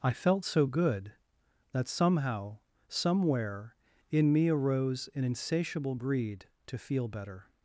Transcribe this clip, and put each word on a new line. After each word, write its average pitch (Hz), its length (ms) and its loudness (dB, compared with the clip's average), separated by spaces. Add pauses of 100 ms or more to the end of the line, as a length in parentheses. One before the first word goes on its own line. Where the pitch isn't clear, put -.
I 127 100 2
felt 190 320 2
so 151 220 2
good, 127 500 0 (580)
that 127 160 -2
somehow, 127 680 0 (300)
somewhere, 123 880 0 (360)
in 151 200 4
me 160 160 4
arose 135 680 0
an 135 80 0
insatiable 135 720 -2
greed 120 520 -4 (200)
to 120 120 -8
feel 131 300 -4
better. 98 380 -10 (180)